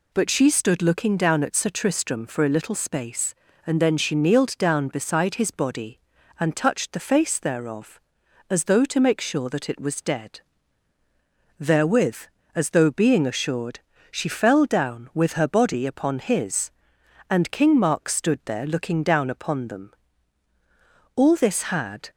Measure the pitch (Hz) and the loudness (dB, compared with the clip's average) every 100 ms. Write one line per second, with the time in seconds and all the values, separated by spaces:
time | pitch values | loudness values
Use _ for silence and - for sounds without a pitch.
0 | _ - 190 - 277 - - 175 170 170 | _ -2 0 4 4 4 0 2 2 2
1 | 220 196 175 160 143 - 220 - 208 - | 0 2 2 2 0 -2 -4 -2 -2 -2
2 | - 120 113 - 147 151 - 208 - 147 | -6 -8 -6 0 2 2 -2 -8 -6 -6
3 | 117 - - _ _ _ - 160 160 156 | -8 -8 -8 _ _ _ -4 0 2 0
4 | - 151 151 240 262 - 180 151 139 139 | -2 0 4 4 2 -2 0 0 -2 -6
5 | - 160 185 - 226 - 135 123 110 - | -4 -2 -2 -2 -6 -4 -6 -4 -12 -14
6 | _ _ _ _ 165 - 170 - - - | _ _ _ _ -4 0 -2 -2 -8 -10
7 | - 277 320 - 156 123 120 110 - - | 0 2 2 -2 -4 -6 -8 -12 -16 -20
8 | _ _ _ _ _ 185 - 202 277 269 | _ _ _ _ _ -4 2 2 4 2
9 | 262 220 - 156 127 143 - - 139 - | 2 2 -4 -6 -4 -6 -6 -6 -6 -6
10 | - 131 107 - _ _ _ _ _ _ | -4 -6 -6 -20 _ _ _ _ _ _
11 | _ _ _ _ _ _ 147 156 156 240 | _ _ _ _ _ _ 0 2 4 2
12 | 147 - - _ _ - 151 175 156 135 | 0 -4 -20 _ _ -4 2 4 4 4
13 | 226 240 135 - - 123 117 - _ _ | 4 4 2 -2 -4 -4 -6 -12 _ _
14 | _ - 170 - 220 294 294 196 131 117 | _ -8 -8 2 4 4 4 0 0 -6
15 | 117 156 165 165 151 208 240 127 135 - | -8 -2 0 2 2 2 2 0 -4 -4
16 | 139 135 - 226 101 - - _ _ _ | -4 -4 -2 -2 -2 -6 -8 _ _ _
17 | _ _ _ 185 165 - 302 294 175 147 | _ _ _ 0 0 2 4 4 4 0
18 | - - 170 143 - 107 143 165 - 165 | -4 -4 -2 -2 -4 -8 -4 -4 -2 -2
19 | 156 156 131 123 - 139 117 101 101 _ | 0 0 0 -6 -6 -6 -6 -12 -16 _
20 | _ _ _ _ _ _ _ _ _ _ | _ _ _ _ _ _ _ _ _ _
21 | _ - 285 339 226 - - 175 104 107 | _ 2 4 4 2 0 -4 -6 -6 -12
22 | - | -16